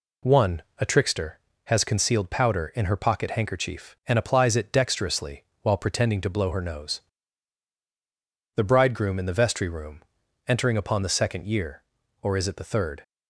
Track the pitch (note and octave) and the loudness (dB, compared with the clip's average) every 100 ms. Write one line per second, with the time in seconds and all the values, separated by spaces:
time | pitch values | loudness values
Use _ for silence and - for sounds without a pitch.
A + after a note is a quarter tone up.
0 | _ _ B2+ C#3 G2 E2+ _ _ - C#3+ | _ _ 4 4 4 0 _ _ 2 2
1 | - - D#2 - _ _ - A2+ - G#2 | 2 -4 -6 -10 _ _ -2 0 2 -2
2 | - A2+ F#2+ - B2 F#2+ D#2 - F#2+ G2+ | 0 0 -2 0 0 0 -4 -2 -2 0
3 | A#2 G#2 G#2 - G#2 F#2 - D#2+ - - | 0 0 -4 -4 -4 -4 -6 -8 -16 -16
4 | - A2+ - C3 B2+ A#2 - C3+ B2+ - | 0 0 2 2 4 2 2 0 2 -2
5 | F2+ - D2+ D2 _ _ G#2+ G2+ G#2+ - | -4 -4 -6 -14 _ _ 0 0 0 0
6 | A#2+ G2+ F#2+ G2 F#2+ F#2 F2 D2+ D2 - | 0 0 -2 0 0 -2 -4 -8 -8 -10
7 | _ _ _ _ _ _ _ _ _ _ | _ _ _ _ _ _ _ _ _ _
8 | _ _ _ _ _ - G2 C3 C3 A#2 | _ _ _ _ _ -4 4 4 4 2
9 | G2+ F#2+ F#2 F2+ A#2+ - F#2 E2 D2+ D2+ | -2 -2 -2 2 0 0 -4 -6 -12 -16
10 | _ _ _ _ - B2 B2+ A2 - G#2+ | _ _ _ _ -4 0 2 0 0 -2
11 | F#2+ - A2+ F2+ F#2 A2 D#2+ - _ _ | 0 0 -2 -4 -4 -4 -4 -10 _ _
12 | _ _ G#2 F#2+ F#2 - - A2+ E2 C#2+ | _ _ -2 -2 -2 -6 -4 -2 -2 -6
13 | - _ | -18 _